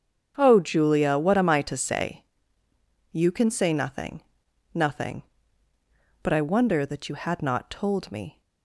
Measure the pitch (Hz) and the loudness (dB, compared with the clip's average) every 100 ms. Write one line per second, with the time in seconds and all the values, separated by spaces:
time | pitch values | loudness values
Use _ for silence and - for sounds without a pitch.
0 | _ _ _ - 277 214 160 170 151 151 | _ _ _ 2 6 6 4 2 4 4
1 | 143 143 170 196 180 147 139 131 - - | 2 2 2 2 4 2 0 -8 -4 -4
2 | - - _ _ _ _ _ _ _ _ | -6 -10 _ _ _ _ _ _ _ _
3 | _ 165 170 185 226 - 180 151 135 - | _ -2 -2 0 -2 0 -2 -2 -4 -8
4 | - 165 _ _ _ _ _ 170 151 - | -12 -12 _ _ _ _ _ -4 -4 -4
5 | - - - _ _ _ _ _ _ _ | -10 -10 -18 _ _ _ _ _ _ _
6 | _ _ - 151 147 208 247 165 139 143 | _ _ -2 -2 0 0 2 0 -2 -8
7 | - 147 - 170 143 123 - - 202 196 | -12 -10 -6 -4 -2 -4 -6 -8 -4 -4
8 | - 101 104 _ _ _ | -6 -12 -12 _ _ _